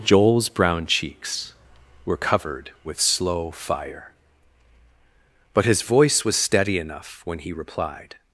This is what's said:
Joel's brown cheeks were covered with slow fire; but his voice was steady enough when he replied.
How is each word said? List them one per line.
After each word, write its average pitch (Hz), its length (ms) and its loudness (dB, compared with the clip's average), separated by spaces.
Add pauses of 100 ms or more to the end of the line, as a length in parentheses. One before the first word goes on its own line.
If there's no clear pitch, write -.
Joel's 110 460 6
brown 85 380 0
cheeks - 640 -6 (520)
were 90 120 -2
covered 69 540 -2 (120)
with 78 160 -10
slow 87 520 -2
fire; 71 640 -8 (1400)
but 104 120 4
his 110 180 2
voice 139 420 2
was 110 120 0
steady 98 440 0
enough 78 460 -12
when 85 140 -6
he 90 120 -10
replied. 80 640 -10 (180)